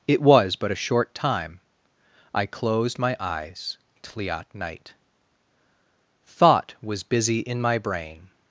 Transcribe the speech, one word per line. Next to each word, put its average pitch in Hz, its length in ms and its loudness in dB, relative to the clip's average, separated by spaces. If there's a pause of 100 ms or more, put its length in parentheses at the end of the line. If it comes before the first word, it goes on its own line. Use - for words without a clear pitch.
It 143 140 2
was 120 340 6
but 101 160 -4
a 98 40 -2
short - 380 -2
time 90 460 -4 (720)
I 104 120 0
closed 113 520 -2
my 123 220 -2
eyes 82 580 -8 (260)
tliat 87 500 -8
night. 87 400 -12 (1300)
Thought - 560 4
was 107 220 -6
busy 113 380 0
in 120 200 -6
my 117 160 0
brain. 85 540 -8 (180)